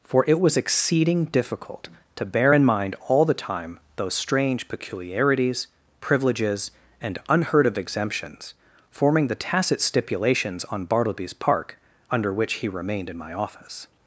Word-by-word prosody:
For 130 0 +3
it 155 +2 +5
was 165 -4 +4
exceeding 170 0 +2
difficult 125 -5 -4 0.3
to - - -5
bear 125 +9 +5
in 145 -1 +7
mind 100 -6 +1
all 135 +4 +6
the 150 -2 +2
time 85 -6 -8 0.2
those - - -3
strange 135 -2 0
peculiarities, 125 +7 -1 0.3
privileges, 120 -7 0 0.3
and - - -6
unheard 155 -2 +4
of 115 -4 0
exemptions, 105 +2 -5 0.4
forming 145 +1 +3
the 110 - -3
tacit 185 +10 0
stipulations 90 -1 0
on 95 -4 -6
Bartleby's 110 -4 -1
park - - -1 0.3
under 110 -6 0
which 110 +3 -1
he 115 - -4
remained 95 0 -6
in 85 - -11
my 80 0 -12
office. 105 +4 -8
120 Hz, 145 wpm, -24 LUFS, 100-140 Hz, 0.4 s, in